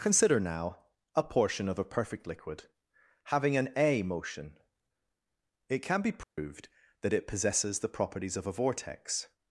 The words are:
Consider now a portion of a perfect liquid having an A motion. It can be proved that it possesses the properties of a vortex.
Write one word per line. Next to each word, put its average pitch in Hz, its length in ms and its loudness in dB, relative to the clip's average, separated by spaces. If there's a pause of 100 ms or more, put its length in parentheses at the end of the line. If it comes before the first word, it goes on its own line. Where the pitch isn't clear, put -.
Consider 196 380 6
now 85 480 -4 (260)
a 156 80 4
portion 104 480 2
of 92 80 -2
a 98 60 -2
perfect - 420 -4
liquid 80 400 -10 (600)
having 143 300 2
an 131 220 2
A 143 240 4
motion. 82 560 -6 (1120)
It 131 140 -2
can 190 180 0
be 208 100 0
proved - 580 -12 (320)
that 101 120 0
it - 140 0
possesses 101 540 0
the - 120 -4
properties 95 420 -4
of 95 120 -4
a 98 40 -2
vortex. - 800 -4 (180)